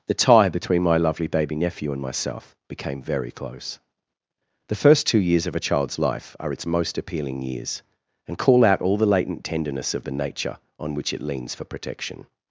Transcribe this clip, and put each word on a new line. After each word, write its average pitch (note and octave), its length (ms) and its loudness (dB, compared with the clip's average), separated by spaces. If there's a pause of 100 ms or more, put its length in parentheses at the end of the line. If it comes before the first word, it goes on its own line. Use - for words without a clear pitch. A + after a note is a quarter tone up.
The G2+ 60 0
tie A2 360 6
between F2 320 0
my E2+ 160 4
lovely E2 300 0
baby D#2 280 0
nephew D#2 380 -2
and C2+ 80 -6
myself C2 540 -8 (120)
became C#2 340 -8
very B1+ 300 -4
close. - 480 -12 (880)
The G#2+ 80 -2
first D3 300 6
two A2+ 140 2
years E2+ 260 2
of D#2+ 100 -4
a E2+ 40 0
child's C#2+ 400 -2
life B1+ 400 -2
are D2+ 120 -4
its - 140 -8
most E2+ 320 0
appealing D2 440 -6
years, B1+ 420 -8 (440)
and E2+ 100 -6
call B2 280 6
out G2 160 4
all G2 160 2
the G#2+ 80 2
latent F#2 380 0
tenderness D2 500 -4
of C#2+ 100 -6
the C#2+ 80 -6
nature C2+ 460 -6 (220)
on D2+ 160 -4
which C#2+ 180 -6
it - 80 -8
leans C2+ 320 -6
for - 120 -10
protection. - 600 -10 (240)